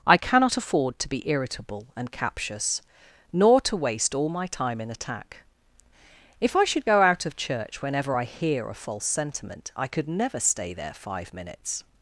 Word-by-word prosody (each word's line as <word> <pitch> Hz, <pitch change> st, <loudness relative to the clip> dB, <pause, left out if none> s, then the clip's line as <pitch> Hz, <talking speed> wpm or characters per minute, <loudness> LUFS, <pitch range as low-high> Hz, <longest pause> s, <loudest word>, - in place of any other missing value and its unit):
I 170 Hz, -, +10 dB
cannot 255 Hz, +6 st, +4 dB
afford 135 Hz, -, 0 dB
to 145 Hz, -, -2 dB
be 135 Hz, -2 st, -5 dB
irritable 125 Hz, -7 st, -4 dB
and 125 Hz, +1 st, -7 dB
captious, 115 Hz, -5 st, -2 dB, 0.5 s
nor 220 Hz, +9 st, +8 dB
to 220 Hz, -, 0 dB
waste 130 Hz, -, 0 dB
all 145 Hz, +3 st, 0 dB
my 180 Hz, +2 st, -4 dB
time 125 Hz, -9 st, -4 dB
in 110 Hz, -, -8 dB
attack. 115 Hz, -, -9 dB, 1.0 s
If 245 Hz, -, +1 dB
I 395 Hz, -, +7 dB
should 320 Hz, -, 0 dB
go 210 Hz, -3 st, +6 dB
out 180 Hz, -1 st, +6 dB
of 160 Hz, -, -6 dB
church 120 Hz, -3 st, -5 dB
whenever 140 Hz, -1 st, -1 dB
I 120 Hz, -, +1 dB
hear 150 Hz, +2 st, -3 dB
a -, -, -10 dB
false 105 Hz, -1 st, -7 dB
sentiment 150 Hz, -2 st, -3 dB
I 130 Hz, +1 st, -3 dB
could 155 Hz, +4 st, -4 dB
never 225 Hz, +11 st, -2 dB
stay -, -, +2 dB
there -, -, -9 dB
five -, -, -9 dB
minutes. -, -, -7 dB
145 Hz, 180 wpm, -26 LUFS, 125-185 Hz, 1.0 s, I